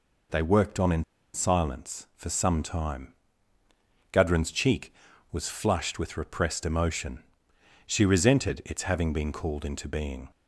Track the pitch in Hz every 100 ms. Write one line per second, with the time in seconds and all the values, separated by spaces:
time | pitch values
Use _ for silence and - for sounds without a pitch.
0 | _ _ _ 80 80 104 101 - 92 82
1 | 78 _ _ - - 90 78 64 - -
2 | - _ 85 - 95 82 73 85 78 65
3 | 65 _ _ _ _ _ _ _ _ _
4 | _ 95 85 87 80 - 139 - - _
5 | - - _ 85 - - 107 87 - -
6 | 80 - 76 - 82 - 82 82 85 -
7 | - 64 _ _ _ _ _ _ - -
8 | 98 95 113 139 95 - - - - 87
9 | 82 76 76 - 80 73 71 71 73 76
10 | 73 65 - _